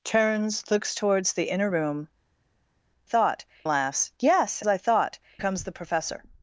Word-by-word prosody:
Turns, 220 0 +1
looks 210 0 +1
towards 195 -2 +2
the 170 - -2
inner 200 +3 +1
room, 150 -5 -2 1.0
thought 230 -2 +1 0.2
laughs, 140 -2 +1
Yes, 325 - +3
I 200 -2 +3
thought! 225 +3 +1 0.2
Comes 195 -2 -2
the 190 - -8
Professor. 170 -2 -4
195 Hz, 130 wpm, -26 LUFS, 170-215 Hz, 1.0 s, Yes